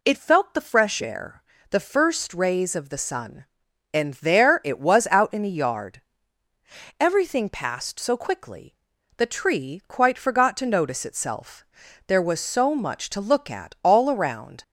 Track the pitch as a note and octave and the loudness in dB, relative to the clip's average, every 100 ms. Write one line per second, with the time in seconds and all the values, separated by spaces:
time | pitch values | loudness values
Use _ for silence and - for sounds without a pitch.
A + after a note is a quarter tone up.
0 | - C4+ - E4+ G4 - - A#3 G#3+ - | 0 -2 4 4 4 -8 0 0 2 -2
1 | A#2+ G2+ - - _ _ _ G3+ - C#4 | -8 -10 -14 -18 _ _ _ -4 0 2
2 | D#4+ D#4+ - F3 F#3 F#3 F3+ F3 C#3 C#3+ | 2 0 -8 -2 0 0 -2 -4 -8 -10
3 | - B2+ A2+ B2 - _ _ _ _ D#3 | -6 -8 -10 -18 -20 _ _ _ _ -4
4 | D3 B2 D#3 G3 B3+ E4 C#3+ - D3 G#3+ | -4 -4 2 6 6 4 -2 -2 4 2
5 | G3 F#3+ G#3+ G#3+ G3+ E3+ B2+ A2+ G2+ - | 4 2 2 -2 -4 -2 -2 -2 -10 -16
6 | _ _ _ _ _ _ _ - - _ | _ _ _ _ _ _ _ -20 -20 _
7 | E4 G4 F4 C4 G#3 - B2+ B2 - - | 2 2 0 -2 -4 -4 -6 -6 -10 -8
8 | - A#3+ - F#4+ - F#2 - _ _ _ | -4 -4 -2 -6 -6 -18 -18 _ _ _
9 | _ - A#3 - F#4+ A3 C3 E3+ _ - | _ -6 -6 -2 -2 -2 -4 -14 _ 2
10 | B3+ B3 C4 B3 B3+ - B3+ G3+ C#3+ B2+ | 2 2 -2 2 2 0 0 0 0 -4
11 | - - C3+ G#2+ - - _ _ - _ | -8 -8 -8 -8 -12 -20 _ _ -20 _
12 | - F#3+ F3 E3 - - C4 D4+ F3 - | 0 0 2 -2 -2 0 0 0 -4 -6
13 | - G3+ G3+ C#4 - G#2 E2+ - F3+ G#3+ | -8 -8 0 0 0 -12 -14 0 6 6
14 | C4+ A#3+ D3+ A2+ A#2+ - _ | 4 0 -2 -4 -14 -20 _